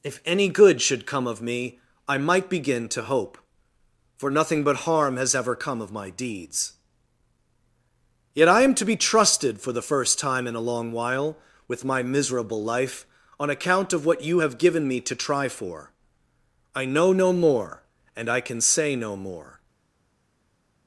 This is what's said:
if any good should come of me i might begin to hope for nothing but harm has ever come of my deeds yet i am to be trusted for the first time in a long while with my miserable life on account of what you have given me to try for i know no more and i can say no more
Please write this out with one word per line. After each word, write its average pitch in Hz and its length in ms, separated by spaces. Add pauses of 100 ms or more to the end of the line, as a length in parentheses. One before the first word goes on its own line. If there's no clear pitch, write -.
if 143 220
any 190 240
good 180 320
should 120 240
come 131 220
of 113 140
me 123 360 (300)
i 139 100
might 175 320
begin 127 400
to 117 140
hope 107 340 (800)
for 139 140
nothing 156 320
but 143 240
harm 147 300
has 127 180
ever 123 200
come 131 240
of 104 120
my 101 180
deeds 98 640 (1600)
yet 156 160
i 226 140
am 269 100
to - 120
be 220 100
trusted 156 680
for 131 100
the 117 140
first 135 380
time 127 260
in 117 80
a 117 60
long 117 320
while 127 440 (300)
with 123 180
my 131 200
miserable 123 580
life 123 440 (340)
on 147 100
account 180 420
of 156 140
what 165 160
you 160 160
have 147 220
given 165 280
me 127 140
to 123 160
try 139 320
for 85 440 (840)
i 131 100
know 160 300
no 185 180
more 139 500 (360)
and 113 100
i 123 140
can 120 180
say 147 380
no 110 180
more 87 460 (1300)